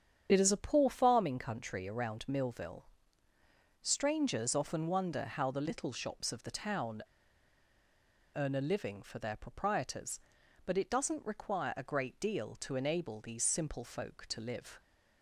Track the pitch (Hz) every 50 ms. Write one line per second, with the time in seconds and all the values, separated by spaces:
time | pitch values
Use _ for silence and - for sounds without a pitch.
0 | _ _ _ _ _ - 202 190 196 190 202 - - - - 294 285 247 - -
1 | 254 247 247 233 196 151 127 127 - - 110 117 - - - 98 90 95 107 120
2 | 120 113 107 113 - - 139 139 131 123 117 - 87 82 98 - - - - _
3 | _ _ _ _ _ _ _ _ _ _ _ _ _ _ _ _ - - - -
4 | - 285 311 311 294 247 - 113 117 127 - 143 151 - - 160 160 165 185 190
5 | 190 180 156 123 113 110 - - 135 131 131 139 143 160 151 - - 143 120 -
6 | - - - - - - - - - 117 - - - 208 208 175 123 113 110 107
7 | - _ _ _ _ _ _ _ _ _ _ _ _ _ _ _ _ _ _ _
8 | _ _ _ _ _ _ _ 147 143 135 139 135 139 151 190 202 - 104 101 98
9 | 95 - - 117 - 110 107 - - - - - - 202 214 170 127 - - -
10 | - - - - - _ _ _ _ _ - - - - 180 190 - - - 254
11 | 285 - 320 302 - 214 214 - - - 202 180 147 127 - - 127 - 151 139
12 | 131 123 - _ - 214 214 143 107 110 110 - - - 139 131 131 147 165 175
13 | 170 - 110 107 - 117 117 117 - - - - 160 143 - 135 117 - - -
14 | 113 - - - - - - 120 110 120 120 - - - - - _ _ _ _
15 | _ _ _ _